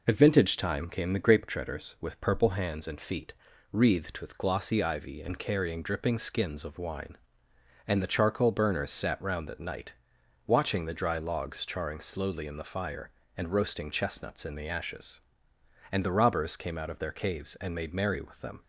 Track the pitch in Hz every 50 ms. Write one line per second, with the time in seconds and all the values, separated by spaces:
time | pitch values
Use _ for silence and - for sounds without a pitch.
0 | _ - 110 - 143 156 147 147 104 - - - - 87 76 71 78 82 - -
1 | 85 90 95 95 - - 110 104 - - - 85 - - - 87 - - - _
2 | - 80 - _ - - 98 - - 90 90 98 92 87 78 78 - 80 76 -
3 | - - 95 80 69 - - - _ - - - _ _ - 107 123 120 95 87
4 | 76 - - - - - - - - 95 92 98 - - 113 107 87 80 80 73
5 | 71 - 69 73 71 82 - - - - 104 98 92 85 82 82 82 - 101 -
6 | - 127 117 113 - - - 120 101 82 73 73 - 78 - - 87 85 78 71
7 | - - - - _ _ _ _ _ _ _ _ _ _ - - _ - 104 101
8 | 92 - - - 107 107 - - 123 117 101 - 107 104 92 76 71 - - -
9 | - 90 - - - 98 92 85 80 - 53 - 82 87 73 - - - - _
10 | _ _ _ _ _ _ _ _ _ - 113 139 151 - - 92 82 80 78 -
11 | 92 85 82 80 80 85 82 76 69 71 - - - - - 92 85 76 78 76
12 | - - - 95 95 98 87 78 76 73 73 73 76 - - 95 90 80 73 67
13 | 62 - _ _ _ _ _ - 90 82 92 104 101 - - - 78 76 - -
14 | 101 95 - - - - - - - 78 73 73 76 80 85 85 - - - -
15 | - - - - _ _ _ _ _ _ _ _ _ _ _ _ - - - 98
16 | 90 95 90 104 113 120 117 101 76 80 - - - 90 82 82 78 78 80 -
17 | - 78 - - - 98 87 73 69 - - - - 92 85 85 82 78 82 95
18 | 101 104 90 - - - - - - 110 104 - _